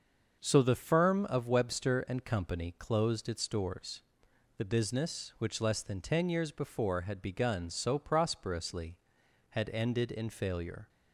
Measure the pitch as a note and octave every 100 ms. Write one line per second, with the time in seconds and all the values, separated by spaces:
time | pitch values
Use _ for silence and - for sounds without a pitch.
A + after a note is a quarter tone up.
0 | _ _ _ _ - D3 B2 A#2+ - E3
1 | F3+ F#3+ G3+ B2+ A#2+ B2 A#2+ - C3 B2+
2 | - B2+ - G#2+ F2+ F2 E2+ - - A2
3 | A2+ A2+ - A2 - A2 F#2 F#2 - -
4 | _ _ _ _ _ - G2+ A#2 G#2 B2
5 | E3 - - - A2 - A2 G#2+ - F#2+
6 | - D#3+ F3+ E3 D#3+ - D3 - G#2 F2+
7 | F2+ F#2+ G2+ F#2 B2 F#2+ F2 - - C#3+
8 | - D#3 E3 - F#2+ E2+ - F2+ E2 F2
9 | _ _ _ _ _ A2+ G2+ A2+ A#2 A#2+
10 | A#2+ - A2 - G2 F2 E2+ F2+ - _
11 | _